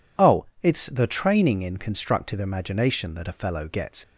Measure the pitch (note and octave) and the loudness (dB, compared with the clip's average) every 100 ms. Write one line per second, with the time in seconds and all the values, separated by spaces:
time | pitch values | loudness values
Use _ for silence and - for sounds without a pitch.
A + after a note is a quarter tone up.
0 | _ - F#3 F#2 - - F3 D#3 - B2 | _ 4 6 6 0 -2 0 0 -4 0
1 | A#2+ - F#3+ G#3+ E3+ F#2+ F2+ F#2 - G2+ | 0 2 2 4 4 2 -2 -6 -4 -4
2 | - A2+ - G2+ G2 F#2+ F2 G2 C3 - | 0 -2 -2 -6 -4 -4 -4 0 0 0
3 | F#2 E2 E2+ - G2 E2 D#2 G2+ D2 - | -6 -8 -10 -6 -6 -4 -6 -6 -6 -8
4 | - | -8